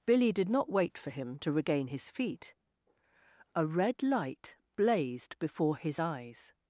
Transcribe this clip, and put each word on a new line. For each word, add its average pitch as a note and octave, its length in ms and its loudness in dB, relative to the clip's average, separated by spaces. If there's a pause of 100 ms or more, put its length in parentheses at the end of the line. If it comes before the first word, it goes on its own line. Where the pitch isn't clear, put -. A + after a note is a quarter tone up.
Billy A#3+ 260 6
did F#3 180 0
not C4 200 2
wait F#3+ 280 0
for - 120 -10
him C3 300 -8
to E3 120 -2
regain C#3+ 360 2
his C3 240 -6
feet. - 440 -6 (1000)
A E3 100 2
red F3+ 380 0
light A#3 540 -2 (200)
blazed D3+ 640 0
before D#3 360 0
his D3+ 240 -4
eyes. C3 540 -6 (180)